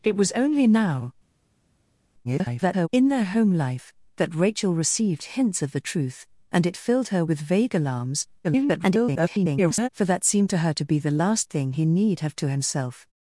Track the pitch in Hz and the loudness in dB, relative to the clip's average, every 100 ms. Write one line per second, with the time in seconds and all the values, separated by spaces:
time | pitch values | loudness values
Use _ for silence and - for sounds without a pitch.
0 | 220 202 190 226 277 294 247 220 208 135 | 0 2 0 2 0 4 4 4 2 -2
1 | 123 _ _ _ _ _ _ _ _ _ | -6 _ _ _ _ _ _ _ _ _
2 | _ _ 120 135 175 120 180 185 170 254 | _ _ -4 -4 -2 -2 -2 0 0 2
3 | 269 277 190 220 214 175 135 127 - _ | 2 2 0 2 2 2 0 -4 -10 _
4 | - - 160 160 190 214 196 165 156 - | -20 -4 -4 2 0 0 -2 0 0 0
5 | 214 156 - - 247 - 143 139 - 175 | 0 -2 -6 -2 -2 -2 -4 -4 -4 -4
6 | 131 - - - _ 175 170 - - 247 | -4 -6 -20 -20 _ 0 0 -2 -2 0
7 | 247 190 165 151 151 185 247 180 139 123 | 0 -2 0 -2 0 0 2 0 -2 -4
8 | 127 143 - - 175 262 285 160 190 202 | -4 -6 -8 -6 -2 0 2 2 2 2
9 | 240 139 175 208 175 139 175 156 247 - | 0 0 0 0 0 2 2 2 -4 -2
10 | 190 180 - 202 196 180 165 151 143 151 | -2 0 2 2 2 0 0 -2 -2 0
11 | 147 147 180 220 - 151 135 131 160 170 | 0 0 0 0 -2 -4 -2 0 0 2
12 | 214 175 151 - 147 139 131 151 127 - | 2 0 -4 -4 -4 -2 -4 -4 -6 -10
13 | - _ | -20 _